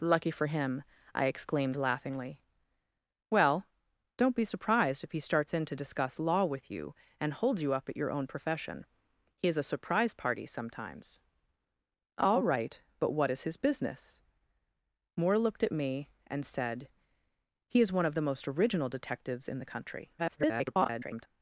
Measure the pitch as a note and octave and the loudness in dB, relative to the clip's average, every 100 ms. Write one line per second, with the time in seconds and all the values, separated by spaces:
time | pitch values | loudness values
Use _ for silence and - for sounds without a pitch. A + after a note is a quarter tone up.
0 | E3+ E3 E3 - D3+ D#3 C3+ C3 - _ | 4 4 2 -2 -2 0 0 -2 -8 _
1 | - B2 C3+ - - D3+ C3+ C#3 C3+ B2 | -8 0 0 0 -2 0 0 0 0 -2
2 | - C3+ B2+ C#3+ _ _ _ _ _ _ | -4 -8 -8 -12 _ _ _ _ _ _
3 | _ _ _ G#3+ D3 D#3 - _ _ _ | _ _ _ 6 6 4 -2 _ _ _
4 | _ - B3+ B3 A3 F#3+ - A#3 D#3 C#3 | _ 2 2 4 -2 -2 2 4 4 0
5 | - D#3+ - D#3 D3+ E3 D#3 C#3 C#3 - | -4 -6 2 2 2 -2 -2 -6 -6 -2
6 | C3 - D#3+ F3+ F3+ C3+ _ F#2 D2 - | -2 -2 0 2 2 -2 _ -10 -10 -12
7 | _ _ D3+ D3 B3 G#3 C#3+ C3+ - - | _ _ -6 0 0 2 0 0 -2 -4
8 | D3 C#3+ C3+ D3 - D#3+ - - - _ | -2 -2 -4 -6 -4 -4 -6 -10 -14 _
9 | _ _ _ _ F3+ D#3 - C#3 - F3 | _ _ _ _ 0 0 -2 -6 0 2
10 | A#3 - B2+ A#2 - - A#2 - G#2 D2 | 2 0 -2 -2 -6 -8 -8 -10 -12 -12
11 | - - _ _ _ _ _ _ _ _ | -18 -20 _ _ _ _ _ _ _ _
12 | _ - F#3+ A#3+ A3+ B2+ A#2 - _ _ | _ 0 4 4 2 0 -2 -10 _ _
13 | - D3+ C#3 C3 D#3+ E3+ C#4 C#4+ A#2+ - | -2 2 0 0 -6 0 0 0 -4 -6
14 | - - _ _ _ _ _ _ _ _ | -18 -20 _ _ _ _ _ _ _ _
15 | _ - E3+ G#3+ A3+ - - D#3 C#3 C3+ | _ -2 2 4 2 0 0 0 -2 -4
16 | D3 _ _ C#3+ C#3+ - A#2+ A#2 D3 _ | -8 _ _ -6 -4 -4 -4 -4 -10 _
17 | _ _ _ _ _ _ _ B3 G#3+ F#3 | _ _ _ _ _ _ _ 4 4 4
18 | E3 D#3 D3 C3+ - C#3 A3+ F#3 C3 B2+ | 2 2 0 -2 -4 0 2 2 0 -4
19 | - B2 - B2 - C3 - A#2 - - | -6 -6 -4 -6 -4 -8 -6 -10 -8 -10
20 | - - E3 - D#4 A#3 F#3 F#3+ - A#2 | -12 -4 -4 0 0 0 0 2 2 0
21 | - - - _ | -6 -10 -12 _